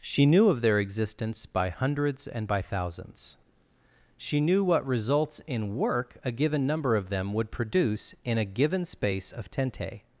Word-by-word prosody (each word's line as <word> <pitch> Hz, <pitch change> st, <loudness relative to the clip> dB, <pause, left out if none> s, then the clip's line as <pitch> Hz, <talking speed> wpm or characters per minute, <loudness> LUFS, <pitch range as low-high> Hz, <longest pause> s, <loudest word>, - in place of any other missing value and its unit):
She 140 Hz, -, +4 dB
knew 190 Hz, +9 st, +8 dB
of 150 Hz, -11 st, +1 dB
their 110 Hz, -3 st, +5 dB
existence 110 Hz, +2 st, -2 dB
by 95 Hz, 0 st, -1 dB
hundreds 145 Hz, +6 st, -1 dB
and 110 Hz, -2 st, -6 dB
by 100 Hz, -2 st, 0 dB
thousands. 90 Hz, -2 st, -6 dB, 0.8 s
She 145 Hz, -, 0 dB
knew 185 Hz, +6 st, +4 dB
what 175 Hz, -6 st, +3 dB
results 140 Hz, +5 st, 0 dB
in 110 Hz, -8 st, -4 dB
work 120 Hz, +1 st, -1 dB
a 125 Hz, -, 0 dB
given 145 Hz, +3 st, +1 dB
number 140 Hz, -5 st, +1 dB
of 100 Hz, -3 st, -2 dB
them 100 Hz, 0 st, -2 dB
would 110 Hz, 0 st, -2 dB
produce 115 Hz, -, 0 dB
in 115 Hz, -2 st, +1 dB
a 110 Hz, -, +1 dB
given 145 Hz, -, +1 dB
space 95 Hz, -, -2 dB
of 100 Hz, -7 st, -11 dB
tente. 130 Hz, -4 st, -4 dB
120 Hz, 170 wpm, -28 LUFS, 105-145 Hz, 0.8 s, knew